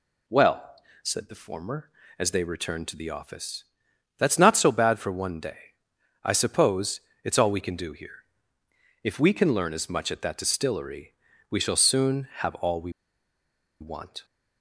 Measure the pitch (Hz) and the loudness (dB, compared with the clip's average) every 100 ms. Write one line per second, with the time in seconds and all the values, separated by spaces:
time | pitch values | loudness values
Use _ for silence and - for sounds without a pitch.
0 | _ _ _ 120 110 - - - _ _ | _ _ _ 6 6 4 -10 -20 _ _
1 | - - - 107 - 80 92 147 - _ | -8 -8 -8 -18 -12 -10 -8 -10 -12 _
2 | - - 90 95 85 82 - 82 80 78 | -20 -6 -2 -2 -2 -4 -6 -6 -8 -10
3 | 80 76 - 82 - - _ _ _ _ | -10 -10 -12 -12 -12 -12 _ _ _ _
4 | _ _ 139 - 190 220 160 117 113 110 | _ _ 0 6 6 8 2 4 2 2
5 | 104 92 95 82 - - - _ _ _ | -4 -4 -6 -6 -10 -14 -20 _ _ _
6 | _ _ - 104 120 - 139 95 101 - | _ _ -2 0 0 4 4 2 -4 -8
7 | _ _ 98 - 110 101 - 87 85 71 | _ _ -2 2 2 2 -4 -8 -10 -12
8 | - - _ _ _ _ _ _ _ _ | -18 -18 _ _ _ _ _ _ _ _
9 | 113 - 165 208 185 107 85 78 - 85 | -6 2 2 4 2 2 -2 -4 -4 -4
10 | - 82 87 78 - - 135 92 69 71 | -4 -6 -6 -4 -4 -2 -2 -2 -6 -12
11 | - _ _ _ _ 104 - 90 - 131 | -16 _ _ _ _ -2 0 2 4 4
12 | 135 135 135 - 85 - 87 85 87 - | 2 0 -6 -4 -6 -2 -2 -2 -6 -12
13 | _ _ _ _ _ _ _ _ 78 76 | _ _ _ _ _ _ _ _ -14 -12
14 | - - - _ _ _ | -12 -18 -20 _ _ _